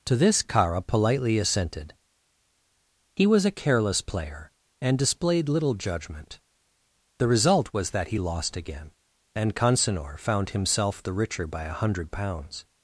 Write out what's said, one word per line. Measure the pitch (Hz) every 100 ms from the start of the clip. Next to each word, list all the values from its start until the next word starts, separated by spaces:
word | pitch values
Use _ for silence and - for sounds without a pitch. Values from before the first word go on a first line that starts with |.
To | -
this | 123 190 214
Kāra | - 113 87 87
politely | - 113 107 135 123 110
assented. | 101 104 85 78 76 - _ _ _ _ _ _ _ _ _ _ _
He | - 196
was | 214
a | 196
careless | - 151 120 107 92
player, | - 98 76 73 80 _ _ _
and | 131 131
displayed | 139 - 175 175 147
little | 156 147
judgment. | 104 101 85 - 78 76 - _ _ _ _ _ _ _ _
The | 120
result | 120 131 190 117
was | 104 90
that | 101 87
he | 110
lost | 90 82 - 92
again, | 80 73 76 _ _ _ _ 110
and | 110
Consinor | - 120 123 - 92 73 73
found | - 101 98
himself | 101 92 - 101 -
the | -
richer | 92 113 - 80
by | 80
a | 80
hundred | 78 107 92 80
pounds. | - 101 85 73 - _ _